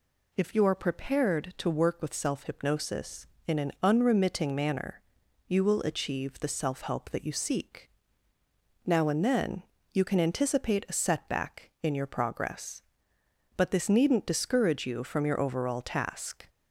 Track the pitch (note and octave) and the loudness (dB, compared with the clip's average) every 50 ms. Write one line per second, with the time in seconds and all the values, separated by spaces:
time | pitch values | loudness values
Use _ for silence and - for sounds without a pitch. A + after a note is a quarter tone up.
0 | _ _ _ _ _ _ _ - F3 - - G#3+ G#3 F#3+ F#3+ - - - - - | _ _ _ _ _ _ _ -2 -2 0 2 4 4 4 4 2 0 -2 -2 -2
1 | - - C4+ C#4+ C4+ G#3 E3+ D3+ D3 F3+ - - - F3 D#3+ D3+ E3 E3+ E3+ - | -4 -2 2 2 2 2 2 0 -2 -6 -14 -4 -2 -2 2 4 2 2 2 -2
2 | - D3 - - - D3 C#3+ C#3 - - C#3+ _ - C#3 D3+ D3+ - - - - | -8 -8 -6 -2 -2 -2 -2 -2 -6 -10 -8 _ 0 0 0 0 -2 -4 -4 -6
3 | - - - - - - _ _ _ - D#3+ D3+ C#3+ C#3 - _ - G3 A3 A#3+ | -6 -8 -14 -16 -18 -20 _ _ _ -2 -2 -2 -2 -4 -4 _ 4 4 4 6
4 | B3 B3 A3+ G3+ F#3+ F#3 - - E3 C#3+ C3+ C#3+ D3 D3+ D3 - - - - - | 4 4 4 4 4 2 0 -2 -2 -2 0 0 0 -2 -2 -4 -6 -10 -12 -14
5 | _ _ _ _ _ _ _ _ _ _ F3+ F#3+ F#3+ G#3 G#3 G#3 - D#3 D#3 - | _ _ _ _ _ _ _ _ _ _ 0 2 4 4 2 2 0 -4 -4 -4
6 | - - C3+ C3+ C3+ C3+ - - - C#3+ - - - C3+ C3 - - - B2 C3+ | -6 -4 -4 -4 -4 -6 -6 -6 -6 -6 -4 -2 -2 -4 -4 -4 -6 -6 -6 -6
7 | _ - - - - D3+ C#3+ - - - C#4 G3 - _ - - - _ _ _ | _ -6 -6 -4 -4 -4 -4 -4 -4 -2 -2 -4 -4 _ -16 -20 -20 _ _ _
8 | _ _ _ _ _ _ _ _ _ _ _ _ _ _ _ _ _ F#3 E3+ E3 | _ _ _ _ _ _ _ _ _ _ _ _ _ _ _ _ _ 2 2 4
9 | D#3 D3+ D3 D3+ F3+ B3 C#4 G3+ - - - - - _ _ _ _ _ _ F#3+ | 4 2 2 2 2 2 2 0 0 -2 -6 -10 -12 _ _ _ _ _ _ -2
10 | F#3 - G3 F#3 E3 E3 - - C#4+ - - C4+ - - G#3 G3+ - - - - | 0 2 2 2 2 2 2 0 0 0 0 0 0 0 -2 -2 -2 -4 -6 -2
11 | - - D#3+ - _ _ - - - - _ - - _ _ _ - D#3 D3 C#3 | 0 0 0 -2 _ _ -4 -4 -4 -6 _ -20 -20 _ _ _ -4 -2 -2 -2
12 | C#3 C3+ - - A#2+ A#2 - - A2 - - - - - - - _ _ _ _ | -4 -4 -2 -2 -2 -2 -2 -4 -6 -6 -6 -10 -14 -14 -16 -18 _ _ _ _
13 | _ _ _ _ _ _ _ _ _ _ _ - F#3 - - F3+ - - G3+ A#3 | _ _ _ _ _ _ _ _ _ _ _ -2 0 0 0 -2 2 4 4 6
14 | C#4 C#4 C4 G3+ - - D#3+ - - _ - B3+ A#3 F3 D3 C#3 - C3 A#2+ A#2 | 6 6 4 2 2 0 -2 -2 -2 _ 2 2 4 2 2 0 -2 -6 -6 -6
15 | - - - D3+ D3 D3 C#3+ - C#3 C3+ C3 B2+ B2+ B2+ B2 B2 - - - C#3+ | -8 -4 -2 0 0 0 0 0 0 -2 -2 -2 -2 -2 -4 -4 -6 -4 -4 -4
16 | B2 - - - - - - _ - _ _ _ _ _ | -4 -4 -8 -10 -12 -12 -12 _ -20 _ _ _ _ _